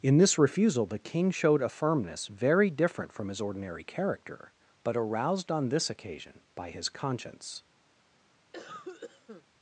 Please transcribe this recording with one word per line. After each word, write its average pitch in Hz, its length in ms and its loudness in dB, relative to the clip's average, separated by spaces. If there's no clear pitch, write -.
In 135 140 8
this 190 220 6
refusal 143 480 4
the 107 100 -6
King 175 320 0
showed 151 320 4
a 117 80 0
firmness 127 600 -2
very 151 420 2
different 143 400 -2
from 104 160 -8
his 98 140 -6
ordinary 95 420 -6
character, - 680 -6
but 117 100 0
aroused 120 560 -2
on 151 180 0
this 151 200 0
occasion 82 500 -12
by 87 160 -10
his - 160 -10
conscience. - 760 -8